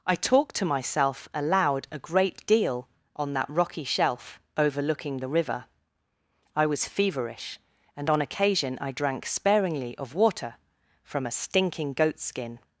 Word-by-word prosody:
I 185 - +3
talked 270 - +3
to 195 - +1
myself 135 -2 0
aloud 150 -2 +2
a 150 - -8
great 190 +5 +1
deal 130 - +3 0.3
on 145 -1 -3
that 135 -1 0
rocky 170 +1 -1
shelf 125 -1 0 0.2
overlooking 145 -1 0
the 130 0 -5
river. 150 -5 -1 0.9
I 155 0 +4
was 150 -2 0
feverish, 130 - -2 0.4
and 145 +2 -4
on 155 0 +5
occasion 150 -4 +1
I 135 -1 -4
drank 135 0 -2
sparingly 175 -12 +1
of 140 0 -9
water 200 - +2 0.5
from 135 -3 -4
a - - -7
stinking 165 -2 0
goatskin. 125 -6 -2
145 Hz, 140 wpm, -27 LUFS, 135-175 Hz, 0.9 s, on